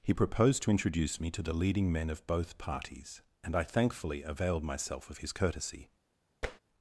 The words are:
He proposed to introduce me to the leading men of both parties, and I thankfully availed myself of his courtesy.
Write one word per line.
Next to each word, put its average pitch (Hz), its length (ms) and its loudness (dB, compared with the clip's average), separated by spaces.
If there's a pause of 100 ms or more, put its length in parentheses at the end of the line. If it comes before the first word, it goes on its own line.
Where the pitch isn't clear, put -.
He 98 120 4
proposed 113 480 4
to 117 80 4
introduce 85 500 2
me 82 120 0
to - 100 -6
the 80 120 -2
leading 92 380 2
men 80 180 0
of 78 160 -6
both 85 320 -2
parties, - 640 -10 (220)
and 85 120 -4
I 85 80 2
thankfully 82 580 0
availed 78 420 0
myself 69 460 -6
of 73 80 -12
his - 160 -8
courtesy. - 560 -2 (920)